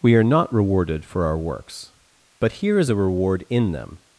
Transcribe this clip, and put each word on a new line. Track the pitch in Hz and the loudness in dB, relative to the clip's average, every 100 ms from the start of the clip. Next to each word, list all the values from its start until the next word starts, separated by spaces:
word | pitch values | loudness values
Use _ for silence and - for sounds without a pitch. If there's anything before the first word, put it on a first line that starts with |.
We | 120 | 6
are | 113 | 4
not | 113 156 - | 4 2 2
rewarded | 113 101 95 85 78 | 0 2 0 0 -4
for | - 95 | -6 -4
our | 80 78 | -2 -2
works, | 82 64 - - - _ _ _ _ _ | -4 -8 -12 -20 -20 _ _ _ _ _
but | 113 | -4
here | - 202 208 | -2 -2 0
is | 143 | 0
a | 101 | 0
reward | 95 90 95 95 - | 0 0 0 -2 -2
in | 120 110 | -2 0
them. | 73 50 82 _ | -4 -10 -18 _